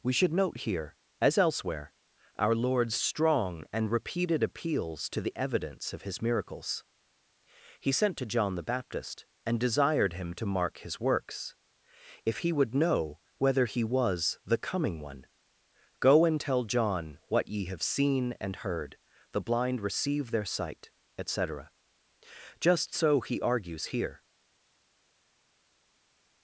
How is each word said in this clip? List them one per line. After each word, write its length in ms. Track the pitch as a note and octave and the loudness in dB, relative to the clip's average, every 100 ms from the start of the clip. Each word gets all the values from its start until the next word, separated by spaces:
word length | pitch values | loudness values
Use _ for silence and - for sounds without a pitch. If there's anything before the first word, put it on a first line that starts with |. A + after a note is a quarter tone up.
We 100 | B2+ | 0
should 200 | B2 F3 | 2 2
note 260 | E3+ F#3+ - | 2 -2 -2
here, 360 | - F2 D2+ _ _ _ | -2 -2 -4 _ _ _
as 180 | B2+ F3 | 2 4
elsewhere, 560 | F3 - F#2 D2+ D2+ _ _ _ _ - | 2 2 -4 -6 -8 _ _ _ _ -2
our 160 | G#2+ | 2
Lord's 400 | A#2 B2+ B2+ A#2 | 2 2 2 0
strong 680 | A2 - - D#3+ C#3+ F#2+ E2+ - | -2 -4 0 2 2 0 -4 -6
and 200 | A2 A2 | -2 0
repeated 500 | A2+ - F3 F3 D#3 | 0 -2 -4 0 2
appeals 680 | G#2+ - E3+ C#3+ E2+ D#2 - | 2 0 -2 -2 -2 -6 -4
to 120 | A#2 | -2
the 140 | F#2+ | -4
evidence 580 | - C3+ A#2 D#2 C#2 - | -2 -2 -2 -2 -8 -8
of 80 | E2+ | -8
His 200 | G2+ - | -8 -4
miracles. 640 | A2+ A#2 - D2+ - - - _ _ _ _ _ _ - - - | -2 -2 -4 -10 -8 -8 -10 _ _ _ _ _ _ -20 -20 -4
He 120 | C#3 | -2
sent 260 | C3 G#3 - | 0 0 -2
to 80 | |
John 300 | A#2 A2+ G#2 | -2 0 2
the 160 | F2+ D#2+ | 0 -2
Baptist, 540 | B2+ - D#2 - - - _ | -6 -4 -8 -8 -16 -18 _
and 160 | - A#2 | -2 0
desired 540 | B2 B2 D3 D3+ G2 | 2 2 2 4 2
him 220 | F2 F2 | 0 -6
to 100 | E2+ | -4
mark 340 | G#2+ F#2 F2 - | -2 0 0 -4
His 200 | F2 - | -12 -4
works, 560 | B2 A2+ - - - - _ _ _ - - - | 0 0 -2 -12 -14 -16 _ _ _ -20 -20 -4
if 140 | - - | -2 0
He 140 | E3+ | 0
would 220 | D#3 B2 | 2 2
know 460 | B2+ E3+ A2+ D#2 C#2+ _ _ | 2 2 2 0 -8 _ _
whether 280 | C3+ C3 | 2 4
He 180 | A#2+ B2 | 2 0
was" 560 | A2+ B2+ A#2 F2+ - - | 0 2 2 0 -2 -4
the 120 | - A2+ | 0 0
coming 440 | - F#3 C3 D#2+ | 0 -2 -2 -2
One,"," 240 | D2 C2+ C2+ _ _ _ _ _ _ _ | -8 -12 -16 _ _ _ _ _ _ _
Go 260 | B2+ D3+ | 6 8
and 160 | E3 D#3 | 6 2
tell 220 | - C3 | 0 0
John 560 | A2 B2 A2 F2+ D#2+ D2+ _ | 0 0 2 0 -4 -12 _
what 180 | A2+ - | 0 0
ye 180 | G#2 | -4
have 180 | F#2 F#2 | -4 -4
seen 500 | - - C#3+ C3+ B2 - | -4 0 2 2 -2 -4
and 140 | G2+ F#2+ | -6 -4
heard, 400 | G#2 E2+ C#2+ - _ _ _ | -4 -4 -4 -12 _ _ _
the 80 | G#2 | -4
blind 400 | G#2 A#2 B2+ B2+ | 0 0 0 0
receive 500 | G2+ - C#3+ D3 B2 | -2 -2 -2 -2 0
their 140 | A2+ | -2
sight," 440 | G2+ - E2 - - _ _ | -2 -4 -4 -6 -16 _ _
et 140 | - F#2 | -10 -6
cetera. 420 | - F2 D2 D2 _ _ _ _ _ - - - - | -2 -2 -4 -10 _ _ _ _ _ -20 -20 -20 0
Just 360 | E3+ F3 - | 2 4 0
so 240 | - D#3 D3 | 0 4 4
He 200 | - A#2+ | 2 0
argues 460 | A2+ B2 F2 D#2+ | 2 0 -2 -8
here. 380 | - B2 E2 C2+ _ _ _ _ _ _ _ _ _ _ _ _ _ _ _ _ _ _ _ _ _ _ | -4 -2 -2 -6 _ _ _ _ _ _ _ _ _ _ _ _ _ _ _ _ _ _ _ _ _ _